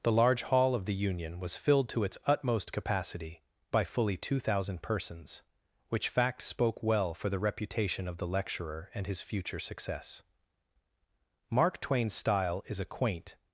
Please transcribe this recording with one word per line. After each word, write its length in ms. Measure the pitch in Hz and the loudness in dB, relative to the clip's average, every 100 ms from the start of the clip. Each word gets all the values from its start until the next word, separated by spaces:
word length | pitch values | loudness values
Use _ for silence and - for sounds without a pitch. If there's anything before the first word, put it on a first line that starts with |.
The 80 | 120 | 4
large 300 | 110 120 127 | 6 6 4
hall 300 | - 131 131 | 2 4 4
of 120 | 123 | 2
the 100 | 92 | -2
Union 440 | 98 98 90 82 90 | 0 0 0 -4 -4
was 180 | 90 - | -4 -2
filled 300 | - 139 127 | 4 4 4
to 140 | 120 | 0
its 140 | 98 - | 0 0
utmost 480 | - 143 127 113 - | 0 2 2 0 0
capacity 720 | - - 98 90 85 82 82 _ _ _ | -6 -2 0 -2 -6 -10 -12 _ _ _
by 140 | 113 | 0
fully 340 | - - 107 95 | 2 2 2 0
two 220 | - 139 | -2 -2
thousand 420 | - 101 98 90 | 2 0 0 -6
persons, 640 | - 104 - 82 78 - _ _ _ _ _ | -2 -2 -2 -8 -10 -12 _ _ _ _ _
which 200 | 113 - | -2 0
fact 320 | - 123 - | 2 0 0
spoke 400 | - - 117 - | -6 2 0 2
well 320 | 110 107 92 | 2 2 2
for 160 | 82 101 | -2 -2
the 100 | 95 | 0
reputation 680 | 104 - 104 - 101 - 90 | 0 -2 -4 0 0 -2 -4
of 80 | 87 | -4
the 120 | 87 | -2
lecturer 600 | 95 95 - 80 78 87 | 0 -2 -6 -6 -6 -8
and 120 | 113 98 | -6 -2
his 140 | 95 | -4
future 400 | - 101 - 85 | -2 -4 -4 -6
success. 600 | - - - 73 - - _ _ _ _ _ _ _ _ _ _ _ _ _ | -6 -4 -4 -4 -6 -8 _ _ _ _ _ _ _ _ _ _ _ _ _
Mark 300 | 113 170 - | 4 4 0
Twain's 320 | - 131 113 | 0 0 2
style 500 | - - 101 92 90 - | 2 2 2 2 -2 -2
is 140 | 95 | -4
a 60 | 95 | -4
quaint 500 | - 123 85 - - _ | -2 -2 -2 -10 -20 _